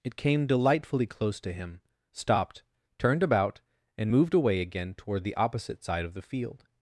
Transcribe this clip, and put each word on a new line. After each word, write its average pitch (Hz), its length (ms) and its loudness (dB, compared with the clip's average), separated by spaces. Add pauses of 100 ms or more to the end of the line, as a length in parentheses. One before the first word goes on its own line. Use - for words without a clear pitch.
It - 120 -10
came 147 320 0
delightfully 131 580 2
close 107 360 -4
to 90 120 -8
him, 87 280 -12 (300)
stopped, - 520 -2 (340)
turned 143 260 2
about, 101 380 2 (360)
and 110 160 0
moved 160 220 4
away 113 280 4
again 90 320 -6
toward 98 300 -4
the 101 100 -4
opposite 113 500 -4
side 87 220 -2
of 92 80 -10
the 95 80 -12
field. - 420 -10 (180)